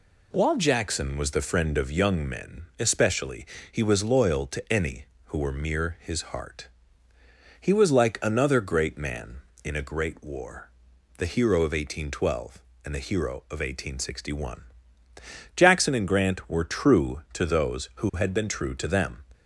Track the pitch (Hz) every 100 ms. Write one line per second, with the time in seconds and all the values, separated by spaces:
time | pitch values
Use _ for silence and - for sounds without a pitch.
0 | _ _ _ 190 247 311 151 120 107 -
1 | 69 71 71 76 - 92 80 73 67 78
2 | 101 87 69 60 50 - - - 117 -
3 | 113 - - 57 - - - - 107 101
4 | 107 131 101 69 69 - - 110 76 64
5 | - _ - 78 71 67 76 78 85 85
6 | - 80 - 62 - - - _ _ _
7 | _ _ - _ - - - 208 190 131
8 | 117 - 107 110 143 131 95 82 80 -
9 | 71 58 55 60 - - 76 73 67 76
10 | 80 - 71 67 60 - - _ - _
11 | _ - 90 - 117 87 80 80 76 -
12 | 76 - 87 62 57 - _ _ 71 71
13 | - 92 65 64 _ 76 67 67 - 65
14 | - 67 - 73 64 58 - - _ _
15 | _ - - - - - 180 185 - 127
16 | 92 98 95 90 - 82 82 - 143 104
17 | 65 65 - - 85 82 67 64 - -
18 | 104 85 98 95 107 - 71 65 78 95
19 | 69 58 - -